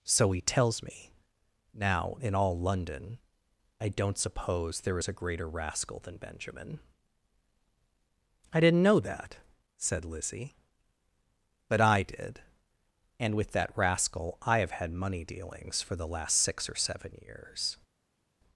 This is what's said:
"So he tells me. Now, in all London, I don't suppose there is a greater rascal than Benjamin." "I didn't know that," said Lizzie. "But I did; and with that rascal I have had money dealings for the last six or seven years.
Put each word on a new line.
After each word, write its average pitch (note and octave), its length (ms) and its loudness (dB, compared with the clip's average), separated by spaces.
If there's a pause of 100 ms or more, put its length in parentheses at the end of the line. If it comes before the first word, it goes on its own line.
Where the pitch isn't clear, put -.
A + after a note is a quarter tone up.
"So - 280 4
he F#2 100 0
tells A#2+ 400 2
me. - 320 -16 (600)
Now, F#2 480 0
in G#2 140 0
all F#2+ 240 4
London, F2+ 600 -2 (600)
I A2 100 -2
don't G2+ 280 0
suppose E2+ 640 -2
there F#2 180 0
is E2+ 100 -2
a F2+ 60 -6
greater E2+ 340 -4
rascal D#2 520 -6
than - 180 -14
Benjamin." - 640 -12 (1700)
"I D#3+ 80 2
didn't E3+ 220 8
know G3 180 8
that," - 380 -6 (400)
said E2 260 -2
Lizzie. D#2+ 520 -8 (1120)
"But A2 120 4
I G#2+ 220 8
did; - 400 -10 (760)
and G#2+ 160 0
with G#2+ 160 0
that - 260 0
rascal F2 640 0
I A2+ 180 2
have F#2 120 0
had E2+ 200 -6
money F2+ 320 -4
dealings E2+ 580 -8
for - 140 -6
the E2+ 120 -6
last D#2+ 300 -2
six - 320 0
or - 60 -10
seven - 460 -6
years. - 560 -8 (800)